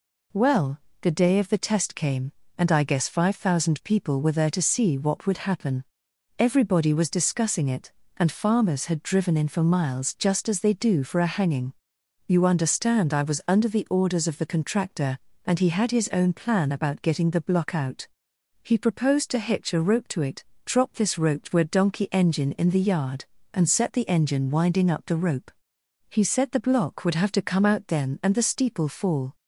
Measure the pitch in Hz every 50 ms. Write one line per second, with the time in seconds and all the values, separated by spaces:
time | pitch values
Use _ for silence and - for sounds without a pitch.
0 | _ _ _ _ _ _ - 196 226 277 285 220 147 135 143 - _ - _ _
1 | - 180 156 - 180 175 185 202 202 - 220 190 - - 220 196 - - - -
2 | 160 143 135 131 131 135 _ - - - _ - 175 165 170 147 147 - 147 135
3 | - - - 175 170 190 202 - - 196 175 170 - 165 156 - _ - 214 202
4 | _ - 139 135 139 160 147 160 156 156 - 185 170 - - - 240 185 139 135
5 | 135 151 151 - - 196 185 - - 196 185 - - 139 131 131 - _ _ _
6 | _ _ _ _ _ _ _ - 233 247 - 277 240 - 190 165 156 156 151 156
7 | 165 - - 185 - - - - 226 214 - - 143 135 127 - - - _ _
8 | - _ _ - 185 156 - - - 208 226 240 226 180 143 135 - - 165 151
9 | - - 190 190 180 180 160 156 151 147 - 170 160 165 175 180 170 135 127 127
10 | 135 - - _ - 196 196 - - 226 214 - - 208 208 - - 233 196 147
11 | 131 - - 175 175 165 - - 196 175 151 131 123 131 - _ _ _ _ _
12 | _ _ _ _ _ - 180 180 180 180 180 165 165 156 - - - 233 233 226
13 | 180 147 147 143 147 147 151 147 - - 185 208 220 226 202 220 165 _ 185 185
14 | 190 180 180 170 160 170 147 - 160 - - 160 147 - - 208 185 - _ -
15 | 143 135 131 - _ - - _ _ - 175 170 185 180 160 190 226 233 240 240
16 | 208 - - 180 180 180 170 - - 233 233 190 151 135 147 - 160 143 143 -
17 | - 165 151 - 170 170 160 170 - - 175 175 156 - - 160 135 131 139 -
18 | - _ _ _ _ _ _ _ _ _ _ _ _ - 233 208 - 233 208 -
19 | 240 269 277 294 - - - 233 208 220 214 - - - - 165 165 185 220 240
20 | - _ - 170 147 135 - - - - - - _ - - 247 254 - _ -
21 | 220 185 - 170 160 160 147 147 _ - - 170 160 156 - 190 196 202 - -
22 | 208 - - 190 180 170 156 - 139 139 - - 170 180 170 190 190 208 185 160
23 | 135 127 131 135 - _ _ - - _ - 190 175 151 - - 233 - - 247
24 | 233 - 185 165 156 143 147 135 135 131 143 160 170 180 170 190 185 180 156 -
25 | _ - 170 160 180 175 143 127 _ - _ _ _ _ _ _ _ _ _ _
26 | _ _ - 220 202 - - 247 269 269 - 247 - 254 262 247 180 - _ -
27 | - 175 156 160 190 208 - 202 - - 180 190 202 208 208 202 202 - 165 151
28 | 139 131 135 - - 196 196 240 226 - - - 262 240 _ - 156 143 - -
29 | - 185 160 139 131 135 - _ _